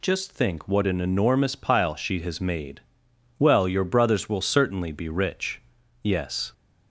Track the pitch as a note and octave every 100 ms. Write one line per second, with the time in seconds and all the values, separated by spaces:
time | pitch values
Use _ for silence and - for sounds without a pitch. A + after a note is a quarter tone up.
0 | - F#3 - - A2+ D#2+ - G2 F#2+ F#2
1 | F2+ F#2+ A2 C3 C3+ - - A#2 F2 D2+
2 | - F#2 F2 E2 F#2 E2+ C#2+ C#2+ _ _
3 | _ _ _ _ D3+ A#2+ F#2 F#2 F#2+ A#2+
4 | A#2 G#2 - G2+ - C#3+ C3+ F#2+ E2+ D2
5 | E2 E2 F#2+ - - - _ _ _ _
6 | G#2+ F2 C#2 - - _ _ _ _